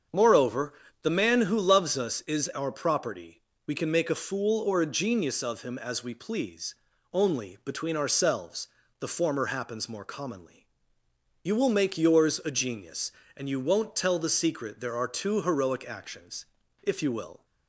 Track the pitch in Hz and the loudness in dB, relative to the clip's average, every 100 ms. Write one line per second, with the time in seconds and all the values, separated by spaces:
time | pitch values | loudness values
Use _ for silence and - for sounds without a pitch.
0 | _ 180 226 175 123 117 147 - - _ | _ 4 8 8 6 0 -6 -10 -20 _
1 | 160 175 220 247 196 220 180 196 165 139 | 0 2 4 4 2 2 6 6 6 -2
2 | 113 - - 151 139 143 139 131 170 147 | -2 -4 -2 -2 -2 -4 -6 -2 0 0
3 | 120 95 85 - _ _ - 143 160 160 | -2 -10 -14 -20 _ _ -8 -4 2 2
4 | 160 156 - 196 202 220 208 185 160 131 | 0 -4 -4 -2 0 0 2 2 0 0
5 | 196 233 147 - 123 110 127 127 117 117 | 0 0 0 -2 -4 -6 -8 -8 -6 -6
6 | 123 113 - 220 104 82 - - _ _ | -6 -10 -6 -6 -6 -8 -12 -12 _ _
7 | _ 180 202 139 101 95 - 123 165 160 | _ 0 2 0 -4 -10 -10 -6 -4 -2
8 | 139 - 170 120 85 - - _ _ _ | 0 2 2 0 -6 -12 -12 _ _ _
9 | 127 - 170 143 117 131 117 113 110 107 | -8 -2 0 0 -2 -4 -6 -8 -8 -8
10 | 98 - 139 95 82 - _ _ _ _ | -10 -10 -12 -12 -18 -20 _ _ _ _
11 | _ _ _ _ 165 214 262 202 196 165 | _ _ _ _ -2 2 4 4 2 4
12 | 160 160 156 - 160 123 123 113 85 - | 6 8 6 2 -4 -4 -4 -6 -10 -6
13 | - - _ - 139 135 131 202 220 - | -8 -8 _ -10 -4 -2 2 0 0 -2
14 | 185 175 160 - 170 - 107 107 120 117 | 0 0 0 2 0 -2 -10 -8 -6 -4
15 | 123 - 196 208 170 151 131 131 - 104 | -4 -2 -2 0 0 0 0 -2 -6 -12
16 | - 92 87 - - _ _ _ - - | -12 -16 -14 -14 -14 _ _ _ -4 -2
17 | 147 113 82 - _ _ | -2 -2 -8 -16 _ _